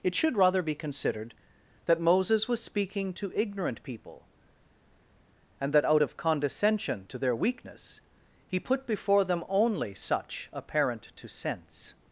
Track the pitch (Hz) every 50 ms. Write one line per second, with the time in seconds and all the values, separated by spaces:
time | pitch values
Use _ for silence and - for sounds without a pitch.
0 | - 185 175 - - 320 247 208 185 185 180 185 165 156 147 - - 147 135 -
1 | - 131 110 107 110 120 - _ _ _ _ _ _ _ _ _ _ - 170 165
2 | 165 170 180 190 185 185 220 214 - - 240 - - - _ 208 202 190 - 202
3 | 196 190 175 - 202 185 - 196 233 208 202 202 185 139 117 - - 139 120 107
4 | _ 85 80 67 - _ _ _ _ _ _ _ _ _ _ _ _ _ _ _
5 | _ _ _ _ _ _ _ _ _ _ _ _ 139 143 143 151 135 127 156 151
6 | 147 123 - - - 160 160 147 135 135 - - - 214 220 208 - - 123 98
7 | 95 - - 120 131 127 120 117 165 240 247 - - - - - - - - -
8 | _ _ _ _ _ _ _ _ _ _ - 180 - - 254 262 - - 220 -
9 | - - 202 202 190 175 180 170 - - 196 196 226 240 214 165 123 101 98 -
10 | - - 147 101 - - - - - - - 139 - - - 151 143 127 120 110
11 | - - _ - - 110 - - - 160 120 90 82 - - - - - - _
12 | _ _